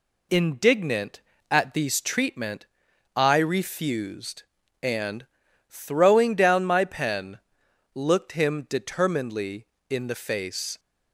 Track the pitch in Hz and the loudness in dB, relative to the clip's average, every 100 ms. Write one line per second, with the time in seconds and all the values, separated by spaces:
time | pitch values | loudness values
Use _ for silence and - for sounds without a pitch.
0 | _ _ _ 180 170 131 220 240 160 110 | _ _ _ 0 0 4 4 4 0 -4
1 | 101 - _ _ _ 151 139 156 143 - | -4 -12 _ _ _ 2 2 -4 -2 -2
2 | - - 262 - 110 104 _ _ _ _ | -2 -2 -4 -4 -8 -8 _ _ _ _
3 | _ - 135 151 160 185 175 - 156 113 | _ 2 4 4 4 0 -4 -6 -4 -4
4 | 98 98 - - _ _ _ _ 127 110 | -6 -10 -14 -16 _ _ _ _ -4 -4
5 | 104 107 127 _ _ _ _ - - 143 | -4 -8 -16 _ _ _ _ -20 -8 4
6 | 185 214 233 196 185 185 185 180 190 - | 6 6 4 2 4 4 2 0 0 -4
7 | 123 101 95 101 _ _ _ _ _ 135 | -4 -4 -8 -18 _ _ _ _ _ -6
8 | 143 185 - 160 151 151 131 135 - - | 0 0 0 -2 -2 -2 -4 -6 -6 -2
9 | 185 160 127 107 98 101 _ _ _ 131 | 0 0 -4 -6 -6 -8 _ _ _ -6
10 | 123 120 - 107 92 - - - _ _ | -4 -8 -4 -4 -4 -8 -10 -12 _ _
11 | _ | _